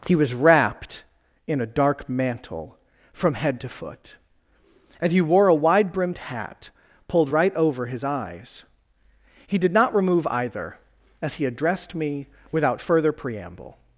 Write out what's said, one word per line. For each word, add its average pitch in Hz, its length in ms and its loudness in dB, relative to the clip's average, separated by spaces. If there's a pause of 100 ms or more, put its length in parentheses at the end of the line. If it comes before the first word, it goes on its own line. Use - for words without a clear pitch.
He 180 80 4
was 147 180 2
wrapped 135 680 2 (440)
in 143 140 -2
a 117 40 -2
dark 139 440 -2
mantle 123 680 -6 (360)
from 160 220 0
head 127 260 -2
to 127 80 -10
foot, - 480 -16 (840)
and 170 120 0
he 180 100 4
wore 175 260 4
a 175 80 6
wide 170 360 4
brimmed 180 260 -4
hat - 520 -12 (380)
pulled 160 220 2
right 165 300 2
over 135 300 0
his 123 180 -8
eyes. 120 600 -8 (840)
He 202 120 -2
did 170 140 2
not 226 220 4
remove 185 320 2
either 123 500 -4 (460)
as 151 140 -6
he 147 80 -2
addressed 143 500 -4
me 147 340 -6 (240)
without 147 280 0
further 156 320 2
preamble. 95 680 -12 (180)